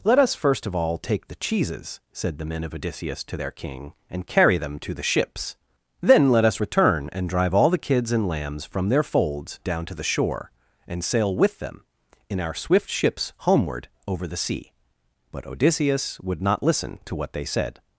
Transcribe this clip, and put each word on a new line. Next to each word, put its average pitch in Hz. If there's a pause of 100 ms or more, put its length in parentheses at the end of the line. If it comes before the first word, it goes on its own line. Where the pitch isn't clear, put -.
"Let 233
us 269
first -
of 92
all 82
take -
the 87
cheeses," 92 (120)
said 80
the 80
men 80
of 78
Odysseus 76
to -
their 71
King, 69 (140)
"and 90
carry 139
them 73
to -
the -
ships. - (440)
Then 180
let 113
us 110
return 101
and 92
drive 90
all 127
the 175
kids 123
and 107
lambs 73
from 95
their 143
folds 76
down 82
to 87
the 76
shore, 82 (360)
and 87
sail 104
with 180
them - (420)
in 92
our 82
swift -
ships -
homeward 85 (180)
over 90
the 80
sea." - (580)
But 69
Odysseus 139
would 90
not 101
listen 123
to -
what 73
they 73
said. 64 (200)